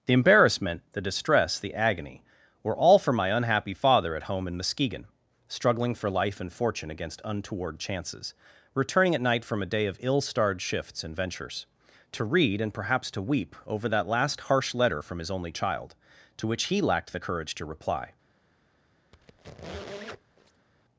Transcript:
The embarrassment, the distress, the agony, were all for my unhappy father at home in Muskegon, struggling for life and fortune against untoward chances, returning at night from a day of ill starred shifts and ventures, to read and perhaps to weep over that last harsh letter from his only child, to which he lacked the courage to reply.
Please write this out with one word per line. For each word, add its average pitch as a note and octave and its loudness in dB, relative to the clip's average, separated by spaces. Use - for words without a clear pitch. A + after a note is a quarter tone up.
The B2+ 6
embarrassment, B2+ 6
the G2+ -4
distress, F#2+ 2
the - -8
agony, E2 -2
were A2 0
all F3 8
for D#3 2
my F#2+ 2
unhappy G#2+ 2
father G#2 4
at D2+ -6
home F#2+ -4
in F2 -4
Muskegon, F2+ -4
struggling A#2+ 0
for A2 -2
life F#2+ 0
and F2+ -6
fortune A2 -2
against D#2+ -8
untoward F#2+ -6
chances, - -8
returning F3 2
at C3 0
night A#2+ 2
from G#2 -4
a F2+ -4
day G#2+ 2
of F#2 -4
ill C3+ 0
starred G2+ 0
shifts - -6
and D#2+ -8
ventures, F2+ -6
to A#2+ -4
read A2 2
and G#2+ -2
perhaps A#2 -2
to G2+ -4
weep A2 -2
over G#2+ -2
that G#2 0
last B2 -2
harsh - 0
letter A2+ 2
from F2 -8
his E2+ -8
only F2+ -4
child, D2+ -4
to A2+ -4
which A2+ -2
he G3+ 0
lacked F#2 0
the F2+ -6
courage E2 -6
to F2 -10
reply. D2+ -6